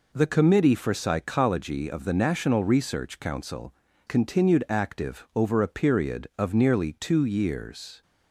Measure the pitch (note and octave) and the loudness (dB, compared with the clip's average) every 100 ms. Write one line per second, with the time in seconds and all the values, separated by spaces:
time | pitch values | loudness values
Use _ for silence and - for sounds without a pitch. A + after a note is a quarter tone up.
0 | _ C3 D3+ - D#3 G3+ D#3 A2+ A#2 G2 | _ -2 0 4 6 6 6 2 0 -2
1 | G2+ E2 - - B2 F2 - C#2 D2+ D#2 | -2 -2 -2 0 0 0 -4 -6 -6 -6
2 | C2+ F2+ B2+ E3+ D3 A2+ F#2+ C3 B2+ C#2+ | -2 0 0 0 0 0 2 0 0 -8
3 | B1 - - C#2 - A#1+ B1 _ _ _ | -8 -10 -8 -8 -8 -12 -14 _ _ _
4 | - B2+ A2+ F3+ F#3 D#3+ - G#2+ G2 - | -2 -2 0 2 4 2 2 -2 -4 -6
5 | C#2 - - A2 A2 A2 G2+ - D3+ A#2 | -8 -8 -8 -2 0 0 -2 0 0 0
6 | C#2+ B1 - - G2 G#2+ B2+ A#2 D#2+ - | -2 -6 -12 -6 -2 2 4 2 -2 -6
7 | - D#3+ C3+ G2+ G2 C2 A1 - - - | -2 0 0 0 -2 -4 -10 -16 -18 -20
8 | _ _ _ | _ _ _